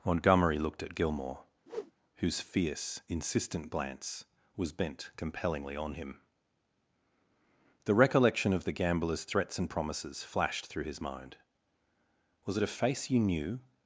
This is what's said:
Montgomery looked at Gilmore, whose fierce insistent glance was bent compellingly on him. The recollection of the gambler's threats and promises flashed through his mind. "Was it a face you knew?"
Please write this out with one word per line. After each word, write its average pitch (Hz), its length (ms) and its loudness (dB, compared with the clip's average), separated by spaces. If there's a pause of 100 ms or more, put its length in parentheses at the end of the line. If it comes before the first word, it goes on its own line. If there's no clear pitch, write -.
Montgomery 87 540 6
looked 78 240 -2
at 85 140 -8
Gilmore, 71 480 -2 (720)
whose - 240 -2
fierce - 680 -4
insistent 82 600 -4
glance 67 560 -8 (300)
was 82 160 -4
bent - 440 -6
compellingly 76 600 -6
on 76 180 -6
him. 69 260 -12 (1600)
The 107 100 4
recollection 123 580 6
of 90 120 0
the 90 80 -2
gambler's 82 520 0
threats - 340 -2
and 87 120 -2
promises 76 540 -6
flashed - 420 -2
through 76 180 -8
his 71 160 -8
mind. 67 380 -10 (1040)
"Was 101 140 -2
it 104 60 2
a - 120 -4
face - 340 0
you 127 100 4
knew?" 95 400 0 (260)